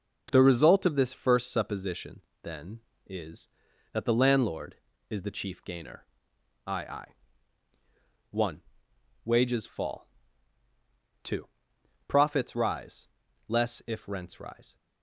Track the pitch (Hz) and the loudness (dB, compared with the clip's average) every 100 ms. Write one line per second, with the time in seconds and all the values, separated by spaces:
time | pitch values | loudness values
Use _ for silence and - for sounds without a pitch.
0 | _ _ - 131 135 123 151 196 175 143 | _ _ 2 6 6 8 6 6 4 0
1 | 131 - 131 123 - 117 101 101 95 87 | -2 0 2 2 2 -2 -2 -2 -4 -6
2 | - - _ _ 85 78 85 113 _ _ | -10 -16 _ _ -10 -10 -10 -14 _ _
3 | - 95 80 82 - _ _ _ _ 110 | -12 -10 -10 -14 -18 _ _ _ _ -4
4 | 101 117 135 139 110 80 76 - _ _ | 0 4 4 4 2 -2 -10 -14 _ _
5 | _ 104 98 - 98 90 - 87 69 - | _ -6 -6 -6 -8 -8 -10 -10 -10 -16
6 | _ _ _ _ _ _ - 95 - 71 | _ _ _ _ _ _ -8 -6 -6 -12
7 | - _ _ _ _ _ _ _ _ _ | -14 _ _ _ _ _ _ _ _ _
8 | _ _ _ 107 104 80 - _ _ _ | _ _ _ -2 -2 -2 -20 _ _ _
9 | _ _ 113 117 123 120 - - 82 - | _ _ 0 2 2 0 -4 -6 -6 -6
10 | _ _ _ _ _ _ _ _ _ _ | _ _ _ _ _ _ _ _ _ _
11 | _ _ - 95 - _ _ _ _ _ | _ _ -6 -6 -6 _ _ _ _ _
12 | - 143 151 143 123 120 110 78 57 - | 0 2 4 0 -4 -2 -2 -2 -8 -18
13 | - _ _ _ - 117 120 - - 110 | -20 _ _ _ -2 0 0 -4 -6 -8
14 | - 98 90 - - - - - _ _ | -6 -8 -8 -12 -14 -14 -20 -20 _ _